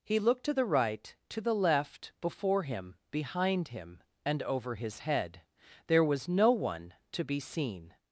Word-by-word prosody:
He 215 - +1
looked 240 +4 +3
to 295 - +1
the 260 -2 +2
right, 115 - +1
to 220 - -5
the 230 +2 +1
left, 160 -9 +1
before 195 +3 0
him, 95 - -7
behind 180 +4 0
him, 90 -7 -12 0.2
and 150 0 0
over 125 -2 -2
his 110 -2 -7
head. - - -2 0.5
There 165 0 +7
was 145 +1 0
no 205 +7 +6
one 85 - -3 0.2
to 170 - -3
be 140 -1 -2
seen. 110 - -6
150 Hz, 170 wpm, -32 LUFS, 120-195 Hz, 0.5 s, There